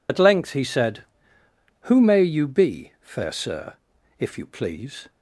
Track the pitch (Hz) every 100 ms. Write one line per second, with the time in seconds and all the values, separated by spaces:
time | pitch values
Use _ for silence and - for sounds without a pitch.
0 | - - 190 196 - 139 127 139 117 107
1 | _ _ _ _ _ _ _ _ - 254
2 | 220 202 180 151 147 131 175 78 - _
3 | _ - 82 - - 78 - - _ _
4 | _ _ 127 - - - 98 80 131 -
5 | - _